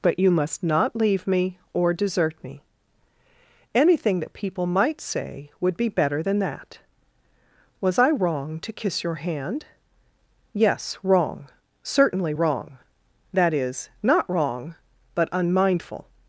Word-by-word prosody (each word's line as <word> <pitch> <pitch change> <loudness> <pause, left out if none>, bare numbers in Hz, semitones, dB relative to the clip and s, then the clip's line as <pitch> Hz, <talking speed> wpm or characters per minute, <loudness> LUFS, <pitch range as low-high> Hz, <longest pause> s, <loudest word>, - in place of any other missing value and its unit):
But 175 -2 +2
you 190 0 +5
must 160 +1 0
not 160 +4 +2
leave 205 -5 +1
me 185 -1 +1 0.2
or 175 0 +2
desert 170 -4 0
me. - - -12 1.1
Anything 255 - +4
that 155 - -8
people 190 -3 -4
might 200 - +1
say 145 +1 -6
would 180 -1 0
be 235 -1 0
better 145 -4 0
than 195 +4 0
that." 195 - -5 1.0
"Was 185 -1 +1
I 255 +4 +7
wrong 160 - -1
to 220 - -8
kiss 200 -4 -3
your 170 -1 -2
hand?" 165 - -5 0.9
"Yes, 215 0 +1
wrong, 180 -7 +2 0.3
certainly 185 - +2
wrong; 150 -3 -2 0.5
that 175 -3 +4
is, 130 -3 -3
not 255 -3 +4
wrong, 155 -3 -2 0.4
but 170 -1 +1
unmindful." 180 0 0
180 Hz, 135 wpm, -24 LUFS, 160-195 Hz, 1.1 s, I